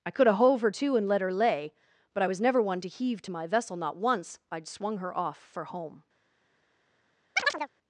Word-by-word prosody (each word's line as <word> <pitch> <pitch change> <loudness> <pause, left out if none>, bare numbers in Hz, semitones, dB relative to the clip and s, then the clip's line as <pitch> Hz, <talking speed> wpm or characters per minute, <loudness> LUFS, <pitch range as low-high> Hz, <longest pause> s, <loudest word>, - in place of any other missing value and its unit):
I 175 - -5
could've 225 -1 +6
hove 255 +3 +6
her 225 -2 +3
to 270 +5 0
and 205 -3 0
let 200 -1 +3
her 185 0 -1
lay, 185 -8 +1 0.4
but 200 - 0
I - - +4
was 190 +2 -3
never 255 +1 +5
one 185 -4 -2
to 185 - -8
heave 245 0 -4
to 190 - -10
my 165 -2 -7
vessel 225 -2 -1
not 165 -2 -5
once 230 -5 -1
I'd 160 -1 -9
swung 210 +4 -6
her 180 -1 -7
off 165 -4 -3
for 175 -3 -11
home. 165 -3 -11
195 Hz, 205 wpm, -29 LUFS, 175-235 Hz, 0.4 s, could've